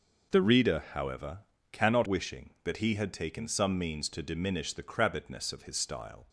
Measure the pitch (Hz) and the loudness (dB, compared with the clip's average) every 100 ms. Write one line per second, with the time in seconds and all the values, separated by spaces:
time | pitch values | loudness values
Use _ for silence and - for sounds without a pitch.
0 | _ _ _ 196 143 123 110 78 - 73 | _ _ _ 4 8 8 6 2 -2 -4
1 | 69 65 71 92 - _ _ - 110 120 | -4 -4 -8 -10 -16 _ _ 2 4 4
2 | 101 92 - 64 - _ 87 80 110 104 | 4 0 0 -10 -16 _ -8 -2 -2 0
3 | 101 - 80 - 76 - 98 92 85 78 | -4 -4 -6 -6 -6 0 2 2 -2 -4
4 | 71 - 76 82 95 90 - - - - | -6 -6 -6 -2 -2 -2 -4 -8 -8 0
5 | 107 80 - 62 - 69 - - - 65 | 0 0 -8 -8 -8 -8 -8 -6 -6 -6
6 | 55 60 58 | -10 -16 -20